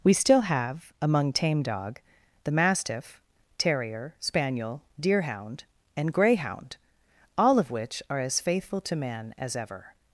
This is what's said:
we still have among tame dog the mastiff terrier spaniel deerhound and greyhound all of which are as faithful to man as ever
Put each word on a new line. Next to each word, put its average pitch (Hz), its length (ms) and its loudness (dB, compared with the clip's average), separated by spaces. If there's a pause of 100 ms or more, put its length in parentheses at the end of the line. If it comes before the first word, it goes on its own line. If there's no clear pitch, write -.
we 196 100 8
still 269 280 6
have 143 600 -4
among 147 320 2
tame 156 280 0
dog 107 380 -6 (440)
the 147 80 -2
mastiff 165 680 -2 (380)
terrier 127 640 -2
spaniel 131 600 -4 (180)
deerhound 143 640 -2 (340)
and 156 180 -2
greyhound 165 640 0 (600)
all 240 220 6
of 135 100 0
which 113 400 -6
are 139 100 -2
as 131 200 -2
faithful 185 420 -2
to - 140 -4
man 117 420 -6
as 131 180 -6
ever 101 320 -8 (260)